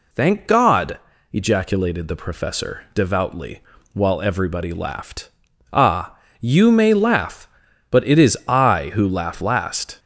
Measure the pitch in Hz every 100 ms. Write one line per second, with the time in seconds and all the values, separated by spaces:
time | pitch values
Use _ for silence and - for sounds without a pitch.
0 | _ - 147 208 - 220 240 104 - -
1 | _ _ _ 107 104 101 92 98 90 87
2 | 80 - - - - - - - - -
3 | 92 95 95 82 64 - _ _ _ 101
4 | 98 85 101 95 92 87 87 85 80 -
5 | - - - _ _ _ _ - 123 87
6 | - _ _ _ 117 147 226 226 220 208
7 | 226 196 85 - - _ _ _ _ 127
8 | 117 151 135 - - 127 131 90 71 95
9 | 98 92 85 - 95 123 85 - - -